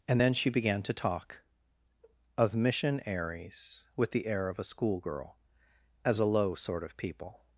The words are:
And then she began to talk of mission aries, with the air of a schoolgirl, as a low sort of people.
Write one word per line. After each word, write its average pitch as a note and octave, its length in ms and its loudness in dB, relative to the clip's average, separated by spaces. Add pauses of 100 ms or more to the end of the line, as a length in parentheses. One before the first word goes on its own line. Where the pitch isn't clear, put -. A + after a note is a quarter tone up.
And B2 140 4
then B2+ 140 6
she - 160 2
began A2 340 2
to A#2 100 -2
talk - 500 -4 (920)
of A2+ 180 4
mission B2+ 500 2
aries, E2+ 800 -6 (100)
with A#2 140 0
the - 140 -2
air G2 220 -2
of F#2 120 -4
a - 40 -4
schoolgirl, F2+ 760 -4 (680)
as A2 140 2
a A2 60 4
low G#2 300 2
sort E2+ 300 -4
of E2 100 -14
people. - 500 -10 (120)